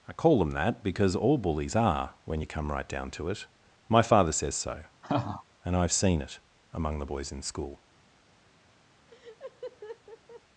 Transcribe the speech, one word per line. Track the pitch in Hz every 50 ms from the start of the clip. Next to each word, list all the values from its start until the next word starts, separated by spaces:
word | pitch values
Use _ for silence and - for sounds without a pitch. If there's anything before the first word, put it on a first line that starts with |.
| _
I | - -
call | - - 165 160 107
them | 85 76
that | 67 69 80 110 - - -
because | 98 87 - 101 95 87
all | - 98 123 156
bullies | 135 98 87 76 76 73 73 -
are, | 110 117 104 78 69 67 - - _ _
when | - 82 78
you | 76
come | - - 80 76 73
right | 71 67 67
down | - 73 69 65 67
to | - - 78 85
it. | 104 - - - _ _ _ _ _ _ _ -
My | 113 117
father | 110 - 120 104 92 80
says | 78 - 76 71 69
so; | - - - - 73 80 - _ _ - - 147 135 - - 107 - - _ _ _ _
and | 87 90
I've | 90 87 82
seen | - - - 95 87 78
it | 65 - - - _ _ _ _ _ _
among | - 90 80 76 78 76
the | 71
boys | 67 73 69 69 -
in | 71 69
school." | 71 - - - - 71 71 _ _ _ _ _ _ _ _ _ _ _ _ _ _ _ _ _ _ _ _ _ _ _ _ _ _ _ 453 480 480 466 440 _ 571 508 _ _ 494 480 480 _ 415 427 453 _ _ - 440 _ _ - 466 466 _ _ _